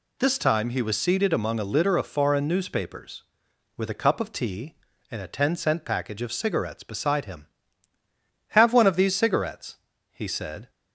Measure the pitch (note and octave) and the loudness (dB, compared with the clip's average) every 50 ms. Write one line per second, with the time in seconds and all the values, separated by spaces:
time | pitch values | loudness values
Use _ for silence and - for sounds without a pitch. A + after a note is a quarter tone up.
0 | _ _ _ _ B3 C4 B3+ - - C#3 A2+ G#2+ G#2+ A#2+ A#2+ C3 A2+ G#2+ G#2 - | _ _ _ _ 0 0 0 2 2 2 2 2 0 0 -2 0 0 0 -2 0
1 | - F3 F#3 F#3+ G3 F#3+ E3 A#2+ G#2 A2 A#2 A2+ G#2 G2 A2 D3 F3 G3 F#3 C#3+ | 0 0 2 2 2 0 0 0 0 0 0 -2 -2 0 2 2 2 2 0 0
2 | A#2+ - - D3 C#3+ C#3+ C#3+ C#3+ C#3+ D3+ E3+ F#3+ F#3 - - A2 F#2 - - C2 | -2 -2 -2 0 2 2 2 2 2 0 0 -2 -2 -2 -4 -4 -4 -4 -8 -14
3 | A#1+ - - - _ _ _ _ _ _ _ _ _ _ _ - A2+ G2 G#2 - | -14 -14 -18 -18 _ _ _ _ _ _ _ _ _ _ _ -8 -6 -6 -6 2
4 | - C#3 C#3+ - G#3 - - - C3 G#2+ F#2 F#2+ C3 D#3+ _ _ _ _ _ _ | 2 2 2 2 -4 -6 -4 -4 -4 -4 -4 -6 -8 -10 _ _ _ _ _ _
5 | _ _ B2 G#2+ F#2+ F2 - - C#3+ D3+ F3 E3+ - D#3 D#3+ E3+ - - A2 F#2 | _ _ -8 -8 -8 -10 -2 0 0 0 0 0 0 0 0 0 -2 -4 -4 -4
6 | - - G#2+ G2 A#2+ A#2 - - - G#3+ F3+ C3 F#2 D#2+ D2 - - - - - | -4 -6 -6 -6 -6 -6 -6 -4 -4 -2 -2 -2 -2 -4 -8 -14 -14 -10 -10 -4
7 | - D3 C#3+ D3 - G#2+ F2+ D2+ D2+ _ _ _ _ _ _ _ _ _ _ _ | -2 -2 -2 -2 -4 -8 -12 -12 -14 _ _ _ _ _ _ _ _ _ _ _
8 | _ _ _ _ _ _ _ _ _ _ - G#3+ A#3 A3+ A#3 A#3+ A3 G3 E3+ E3 | _ _ _ _ _ _ _ _ _ _ 6 6 6 8 6 6 6 6 6 4
9 | G3 G3 F#3 - A#3 G#3+ F#3 A#2 F#2 D#2+ - - - - - _ _ _ _ _ | 2 2 2 0 0 2 2 0 0 -2 -6 -10 -16 -18 -18 _ _ _ _ _
10 | _ _ _ - A2 G2+ - - F#2+ D#2 D2+ F#2 A#2+ _ _ _ _ _ | _ _ _ -6 -6 -4 -4 -6 -6 -6 -8 -10 -12 _ _ _ _ _